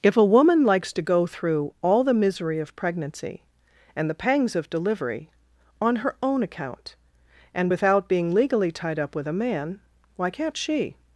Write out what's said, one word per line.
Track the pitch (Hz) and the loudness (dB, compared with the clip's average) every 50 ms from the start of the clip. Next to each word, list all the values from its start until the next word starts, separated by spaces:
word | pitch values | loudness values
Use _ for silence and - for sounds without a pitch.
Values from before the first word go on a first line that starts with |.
| - | 4
If | 196 - | 4 4
a | 233 214 | 6 4
woman | 196 208 247 294 330 349 320 285 | 6 6 6 6 6 6 6 4
likes | 220 190 190 - - - | 4 2 2 0 -4 -8
to | - 160 | -6 -2
go | 185 180 175 175 | 0 2 2 2
through | 170 - - - 165 160 151 147 - _ _ - | 0 -4 -6 -4 -2 -2 -2 -2 -6 _ _ 0
all | 175 202 240 262 | 2 2 2 4
the | 277 247 | 2 2
misery | 220 208 196 185 - 170 160 160 156 | 2 2 0 -2 -2 -6 -4 -4 -4
of | 151 - _ | -6 -8 _
pregnancy | - - 175 175 175 151 143 - - - - - - _ _ _ _ _ _ _ _ _ _ _ | -6 -6 -4 -4 -4 -6 -8 -8 -10 -10 -10 -10 -12 _ _ _ _ _ _ _ _ _ _ _
and | 143 156 156 | -4 -4 -4
the | 156 | -4
pangs | - - 240 269 294 262 208 - | -2 0 0 2 2 2 0 -2
of | 175 151 _ | -4 -4 _
delivery | - 165 170 208 220 - 143 120 110 120 156 _ _ _ _ _ _ _ _ _ _ _ | -6 -4 -2 -2 -4 -2 -4 -6 -6 -8 -10 _ _ _ _ _ _ _ _ _ _ _
on | 208 233 247 | 0 0 0
her | 220 233 269 - _ - | 0 -2 -6 -6 _ -2
own | 269 269 269 | -2 0 -2
account | 220 175 - - 147 131 120 - _ - - _ _ _ _ _ _ _ _ - - _ - | -2 -4 -6 -10 -10 -10 -10 -12 _ -20 -20 _ _ _ _ _ _ _ _ -20 -20 _ -4
and | 180 180 180 | -2 0 0
without | 180 170 208 190 196 202 190 | 0 2 4 4 4 4 2
being | _ 185 180 170 170 | _ 0 0 2 2
legally | 175 208 262 277 269 220 190 170 | 2 2 2 2 2 0 0 0
tied | 160 - - 165 156 151 | -2 -4 -6 -4 -2 -2
up | 147 139 - | -4 -4 -4
with | 156 139 | -6 -4
a | 151 | -4
man, | 156 190 233 254 214 147 143 165 196 - _ _ _ _ _ _ _ | -4 -2 -2 -2 -2 -4 -4 -6 -10 -12 _ _ _ _ _ _ _
why | - 180 185 | -4 -4 -4
can't | 185 - 311 311 302 | -4 -4 -6 -6 -4
she? | - - - 311 294 185 - - _ _ _ _ | -6 -4 -2 -2 -2 -2 -4 -8 _ _ _ _